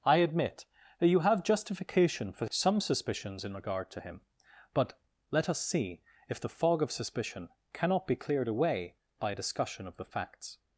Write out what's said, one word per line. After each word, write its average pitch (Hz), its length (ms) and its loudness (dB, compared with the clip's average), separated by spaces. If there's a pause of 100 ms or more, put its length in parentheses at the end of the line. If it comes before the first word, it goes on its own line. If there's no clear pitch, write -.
I 147 140 6
admit 160 480 0 (340)
that 165 80 6
you 175 120 6
have 190 240 4
justification 180 880 2
for 113 200 -4
some 208 280 2
suspicions 104 640 -2
in 101 100 -8
regard 95 380 -6
to - 100 -10
him, 90 200 -12 (520)
but - 260 -2 (300)
let 156 200 0
us 160 120 -2
see 95 400 -4 (280)
if - 100 -6
the - 100 -6
fog 165 320 2
of 151 100 -2
suspicion - 580 -8 (240)
cannot 180 340 0
be - 80 2
cleared 139 320 -2
away 113 480 -2 (240)
by 107 120 -2
a 101 60 -4
discussion 101 520 -6
of 87 100 -14
the 92 80 -10
facts." - 540 -10 (180)